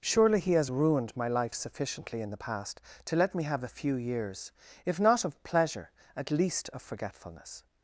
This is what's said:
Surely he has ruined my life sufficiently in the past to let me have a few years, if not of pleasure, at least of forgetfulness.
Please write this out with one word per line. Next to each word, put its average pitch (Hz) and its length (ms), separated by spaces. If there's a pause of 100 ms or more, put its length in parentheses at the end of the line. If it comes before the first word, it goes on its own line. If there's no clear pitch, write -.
Surely 220 380
he 180 140
has 151 180
ruined 135 460
my 120 120
life 120 260
sufficiently - 680
in 104 80
the 101 80
past 101 440 (260)
to 160 100
let 185 200
me 147 80
have 143 200
a 120 40
few 139 300
years, 120 580 (320)
if 175 140
not 220 260
of - 180
pleasure, 165 480 (240)
at 139 160
least 165 380
of - 120
forgetfulness. - 840 (200)